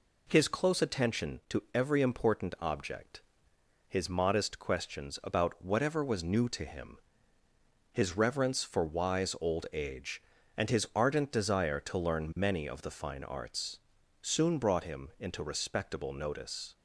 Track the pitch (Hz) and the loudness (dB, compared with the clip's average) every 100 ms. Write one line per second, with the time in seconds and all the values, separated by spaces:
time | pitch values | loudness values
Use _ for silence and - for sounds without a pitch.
0 | _ _ - 160 143 - 185 180 151 - | _ _ 4 4 4 2 2 2 0 2
1 | 120 - 76 64 _ 104 - 120 135 143 | 0 0 -4 -6 _ -4 0 -2 2 4
2 | 127 117 117 104 90 - 82 76 - - | 4 4 2 2 -2 -2 -2 -2 -4 -10
3 | - - _ _ _ _ _ _ _ 95 | -10 -20 _ _ _ _ _ _ _ -2
4 | 87 90 92 101 - - - 90 - - | 0 2 4 4 0 -6 -2 -2 -2 -8
5 | 71 - - 90 87 - 90 107 147 160 | -10 -8 -2 2 2 0 -2 0 2 -2
6 | 143 101 82 104 120 - 80 67 60 - | -2 -2 2 2 2 -2 -8 -10 -14 -18
7 | _ _ _ _ _ _ _ _ _ - | _ _ _ _ _ _ _ _ _ 0
8 | 92 87 113 139 131 131 - 95 82 82 | 0 2 2 2 0 0 -2 -2 0 0
9 | 92 92 92 - 82 82 - 78 71 65 | 0 0 -2 -2 0 0 -2 -4 -4 -6
10 | - - _ _ _ - 110 120 - 107 | -10 -12 _ _ _ -4 2 2 2 2
11 | 127 151 139 117 101 95 82 71 - 95 | 2 2 0 0 2 2 2 -2 -2 -2
12 | 85 80 78 85 98 90 73 65 - - | 0 0 -2 0 0 0 -4 -6 -10 -6
13 | 73 69 - 67 60 - - - _ _ | -8 -8 -8 -8 -6 -6 -8 -10 _ _
14 | _ _ - - 165 160 110 87 87 71 | _ _ -2 2 4 4 4 4 0 -8
15 | 69 - 98 - 76 - - 101 - 73 | -10 -8 -6 -4 -4 -4 -2 -4 -4 -4
16 | 69 69 76 - - - - - | -4 -4 -4 -4 -8 -10 -10 -16